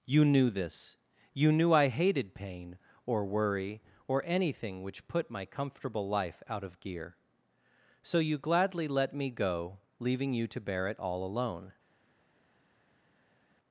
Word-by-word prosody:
You 150 Hz, +3 st, +7 dB
knew 135 Hz, -3 st, +7 dB
this. 95 Hz, -6 st, -5 dB, 0.4 s
You 155 Hz, +2 st, +6 dB
knew 165 Hz, +2 st, +6 dB
I 150 Hz, -3 st, +8 dB
hated 145 Hz, -, +1 dB
pain, 90 Hz, -2 st, -11 dB, 0.3 s
or 115 Hz, -4 st, +1 dB
worry, 100 Hz, 0 st, -1 dB, 0.3 s
or 135 Hz, 0 st, +1 dB
anything 145 Hz, -, -1 dB
which 95 Hz, -, -11 dB
put 170 Hz, -1 st, -1 dB
my 95 Hz, -, -6 dB
comfortable 130 Hz, -5 st, -5 dB
life 100 Hz, -5 st, -1 dB
out 105 Hz, -3 st, -4 dB
of 90 Hz, -2 st, -11 dB
gear. 85 Hz, -4 st, -9 dB, 0.9 s
So 170 Hz, -, +2 dB
you 155 Hz, -2 st, +2 dB
gladly 170 Hz, +3 st, +2 dB
let 135 Hz, -1 st, +1 dB
me 140 Hz, -1 st, -2 dB
go, 95 Hz, -5 st, -2 dB, 0.2 s
leaving 130 Hz, +2 st, 0 dB
you 115 Hz, -1 st, 0 dB
to -, -, -8 dB
bear 95 Hz, -2 st, -2 dB
it 105 Hz, -, -4 dB
all 90 Hz, 0 st, -3 dB
alone. 105 Hz, -3 st, -4 dB
115 Hz, 145 wpm, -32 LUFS, 95-145 Hz, 0.9 s, I